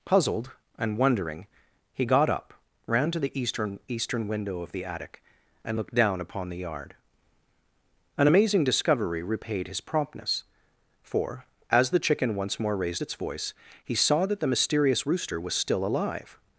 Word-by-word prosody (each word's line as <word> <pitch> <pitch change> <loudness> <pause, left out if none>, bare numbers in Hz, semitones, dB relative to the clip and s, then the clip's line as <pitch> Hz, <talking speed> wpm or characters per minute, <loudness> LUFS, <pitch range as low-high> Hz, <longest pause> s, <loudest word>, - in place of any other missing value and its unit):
Puzzled 140 -9 +2 0.3
and 110 -2 -2
wondering, 100 - +1 0.5
he - - -1
got - - +5
up, - - -3 0.3
ran 130 +8 +2
to 170 - -2
the 140 -3 -1
eastern 105 -5 -2
eastern 115 -2 -2
window 100 -4 -4
of 85 - -9
the 95 -2 -5
attic, 90 -2 -9 0.4
and 110 0 -3
looked 110 +1 -5
down 105 -7 +4
upon 90 +1 -6
the 90 0 -8
yard. 80 -6 -8 1.2
An 145 - +5
amazing 195 +4 +6
discovery 115 - +2
repaid 105 -1 -4
his 95 +1 -4
promptness. 150 -1 -2 0.6
For, - - -4 0.3
as 125 +2 +6
the 180 - +4
chicken 130 -8 +1
once 100 0 -3
more 105 -2 -1
raised 85 -2 -2
its - - -4
voice, - - -5 0.3
he - - -4
saw 160 +6 +5
that 205 0 -2
the - - +1
mysterious 135 -1 +3
rooster 150 - -1
was 90 0 -3
still - - +1
alive! - - -3
110 Hz, 165 wpm, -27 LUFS, 95-140 Hz, 1.2 s, amazing